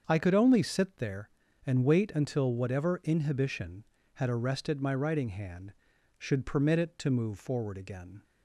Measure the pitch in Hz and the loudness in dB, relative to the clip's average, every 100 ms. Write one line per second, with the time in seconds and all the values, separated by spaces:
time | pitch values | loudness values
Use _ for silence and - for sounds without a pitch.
0 | - 160 185 196 254 247 - - 190 _ | 2 2 4 6 6 6 4 0 -2 _
1 | 113 98 104 _ _ _ - 127 127 170 | -8 -8 -14 _ _ _ 0 2 6 4
2 | 214 151 143 151 131 120 123 135 165 180 | 2 -2 -2 0 0 0 -2 0 -2 -4
3 | 156 165 147 135 135 - 85 92 - _ | -2 0 0 0 -2 -4 -10 -12 -18 _
4 | _ - 127 120 123 131 - 143 139 131 | _ -4 -2 -2 -2 -4 -4 -4 -2 -2
5 | 151 156 120 95 98 87 98 - _ _ | -2 -2 -4 -6 -10 -12 -16 -20 _ _
6 | _ _ - 139 - 147 143 165 170 - | _ _ -2 -2 0 0 2 2 0 -4
7 | 151 123 113 98 - 127 107 95 98 95 | 0 0 0 -6 -6 -4 -4 -8 -10 -12
8 | 87 101 _ _ | -14 -18 _ _